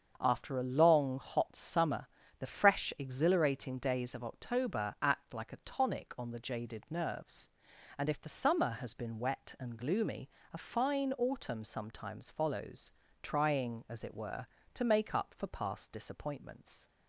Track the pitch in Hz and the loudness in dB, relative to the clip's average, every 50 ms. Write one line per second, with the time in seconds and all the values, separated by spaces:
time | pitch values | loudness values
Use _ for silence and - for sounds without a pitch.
0 | _ _ _ - - 131 120 - - - 135 127 131 127 127 143 160 170 165 151 | _ _ _ 0 2 2 2 2 -2 -4 -2 -2 -2 0 6 8 10 10 10 8
1 | 143 131 127 135 - - - 156 - - - - - - - 170 165 160 127 - | 6 2 -2 -4 -6 0 2 2 2 2 -2 -4 -2 0 2 2 2 2 0 -2
2 | - _ _ _ - - _ _ - - - - - 202 196 - - - - - | -4 _ _ _ -20 -20 _ _ -10 -10 -4 6 6 6 8 6 -4 -4 -4 -6
3 | 139 131 127 131 151 175 190 175 160 143 139 131 - 135 131 127 - 135 127 127 | -6 -6 0 2 4 4 6 6 4 2 2 0 -4 -6 -6 -2 0 0 0 2
4 | 123 120 123 117 120 117 - _ - - 247 254 262 226 151 117 104 104 - _ | 0 -2 -2 -2 -6 -8 -8 _ -6 -2 -2 0 0 0 -2 -2 -2 -2 -2 _
5 | - 143 143 - _ _ - 113 113 - - - _ - - - 262 240 160 - | 2 2 2 0 _ _ -8 -8 -8 -8 -10 -12 _ -10 0 2 2 2 2 -4
6 | - _ - - 120 120 117 120 - - 123 117 120 120 120 107 - _ 156 170 | -4 _ -8 -8 -6 -6 -6 -6 -4 -4 -4 -4 -4 -6 -8 -10 -8 _ -2 -2
7 | 165 123 110 - - - - - - - _ _ _ - - - - - - - | 0 -2 -2 -4 -6 -4 -4 -4 -4 -6 _ _ _ -20 -20 -20 -20 -14 -6 -2
8 | 143 147 147 - - 156 - - - 277 349 359 202 123 117 - 131 117 - - | 0 0 0 -2 -4 -4 -2 2 4 4 4 4 2 0 0 -4 -4 -6 -4 -4
9 | 123 113 113 110 120 131 135 - _ - - - 135 120 117 113 120 135 180 226 | -6 -6 -4 -2 -2 -2 -2 -2 _ -14 -10 -8 -8 -8 -6 -4 -2 0 0 0
10 | 220 147 104 104 135 - _ - - - - 175 - - - 233 254 285 285 277 | 0 -2 -2 -6 -10 -12 _ -20 -18 -12 -12 -12 -10 -4 0 0 2 2 2 0
11 | 277 269 262 - 240 254 269 - - - 120 110 107 - - 120 107 110 - - | 0 0 0 0 0 0 0 -2 -2 -4 -4 -4 -4 -4 -4 -4 -6 -6 -10 -8
12 | - 104 101 107 113 - - - 156 156 127 101 - - 82 - - - _ _ | -8 -8 -8 -6 -8 -8 -2 -2 0 0 0 -2 -4 -6 -8 -6 -8 -8 _ _
13 | _ _ _ _ - - - 147 151 151 147 135 127 120 117 113 - - 117 113 | _ _ _ _ -8 -2 2 2 4 4 4 2 0 -2 -4 -8 -8 -8 -6 -6
14 | - - - 110 107 98 113 113 117 _ _ _ _ - _ - 240 233 214 214 | -6 -6 -6 -6 -6 -6 -6 -8 -8 _ _ _ _ -14 _ -2 2 4 4 2
15 | 214 - - 117 - _ - - - 185 - - 110 98 104 - - - - 110 | 2 0 -2 -2 -2 _ -6 -8 -8 -8 -4 -4 -4 -2 -2 -4 -6 -6 -6 -8
16 | - - 123 - - 147 147 - - 117 - - - - - - - _ _ _ | -8 -8 -10 -6 -6 -6 -6 -6 -10 -14 -14 -8 -4 -4 -4 -4 -4 _ _ _
17 | _ | _